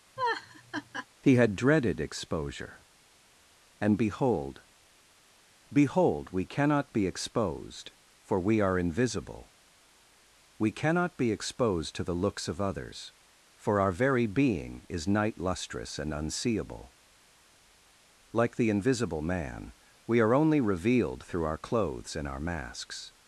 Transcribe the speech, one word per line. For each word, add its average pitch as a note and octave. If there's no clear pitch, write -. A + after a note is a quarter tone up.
He C3+
had A#2
dreaded A#2+
exposure: -
and G#2
behold G2
behold, A#2+
we F#2
cannot C#3+
be G2+
exposed, D2
for G2+
we G#2
are F#2
invisible. E2+
We G#2+
cannot F3
be A#2
exposed F#2
to F#2
the F2
looks F2+
of F#2+
others, C#2
for G#2
our G2
very A#2+
being F2+
is E2+
night G#2+
lustrous E2
and D2+
unseeable. D2+
Like A#2
the A#2
Invisible G2+
Man, C2+
we A#2
are A2
only D3+
revealed F#2+
through E2+
our D#2
clothes D#2
and D2
our C#2
masks. D#2